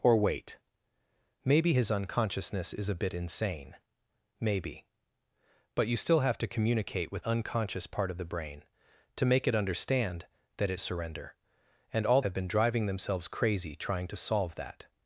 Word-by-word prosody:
Or 120 -2 +7
wait 105 -1 -1 0.9
maybe 160 +5 +4
his 125 -6 +4
unconsciousness 100 -3 0
is 105 0 -2
a 100 - -1
bit 95 +1 -3
insane. 85 -4 0 0.7
Maybe. 95 -8 -2 0.9
But - - +1
you 120 - +1
still 160 +6 +4
have 130 -3 +1
to - - -1
communicate 110 -6 -1
with - - -6
unconscious 110 -5 -1
part 100 -3 -3
of 90 - -6
the 90 - -6
brain, 80 -4 -7 0.5
to 130 - +1
make 130 +1 +4
it - - +2
understand 100 -1 +1 0.3
that 100 -2 -1
it 95 - -1
surrender. 85 -2 -2 0.6
And 110 -1 0
all 125 +4 +6
have 100 -8 -3
been 95 0 -3
driving 110 +4 +2
themselves 95 -2 +1
crazy 95 -10 0
trying 90 +1 -3
to - - -7
solve 100 -4 +2
that!" - - -10
100 Hz, 160 wpm, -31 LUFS, 90-115 Hz, 0.9 s, Or